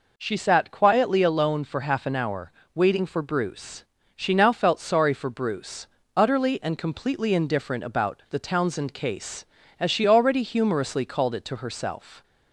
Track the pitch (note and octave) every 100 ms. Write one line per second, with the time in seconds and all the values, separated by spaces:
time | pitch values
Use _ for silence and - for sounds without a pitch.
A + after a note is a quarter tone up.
0 | _ _ - G#3 - E3+ - - G3+ A#3
1 | A3+ F#3+ F3 D#3+ D3+ D3+ C#3+ C#3+ C#3+ C3+
2 | C#3 C3+ A#2 G2 F2 _ _ D#3 F#3 F#3+
3 | F#3 E3 D3 D3+ G#2 - - - _ _
4 | _ - - F#3+ G#3+ A#3+ F#3 D#3 - E3
5 | D#3 C3+ C3+ A#2 B2 F#2+ - - - _
6 | _ - A3 C4+ C4 C4+ D#3+ D#3+ E3 -
7 | B3+ C#4 A3 F3+ D#3 D3 - B2 G2 A#2
8 | G#2 - _ C#3 - F3+ F3 D#3 C#3 -
9 | C3+ F#2+ - - - _ _ _ F3 -
10 | G3+ A3+ B3 C4 A3+ A3+ A3 D#3 C3 C#3
11 | B2 - B2+ A2+ - B2 B2 - G#2+ D#2
12 | - - _ _ _